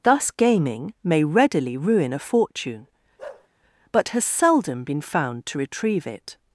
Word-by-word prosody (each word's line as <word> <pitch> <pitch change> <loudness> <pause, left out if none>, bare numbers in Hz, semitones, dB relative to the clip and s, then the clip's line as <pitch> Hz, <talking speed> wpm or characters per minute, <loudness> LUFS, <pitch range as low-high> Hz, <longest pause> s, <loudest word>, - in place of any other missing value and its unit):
Thus 265 +5 +4
gaming 180 - 0
may 160 -4 +3
readily 155 - +2
ruin 165 - +1
a - - -4
fortune, 135 - -2 1.0
but - - +2
has 240 0 0
seldom 270 - +2
been 145 +3 -4
found 135 -6 -4
to 145 - -6
retrieve 180 +6 -3
it. 110 -3 -13
155 Hz, 135 wpm, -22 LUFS, -, 1.0 s, Thus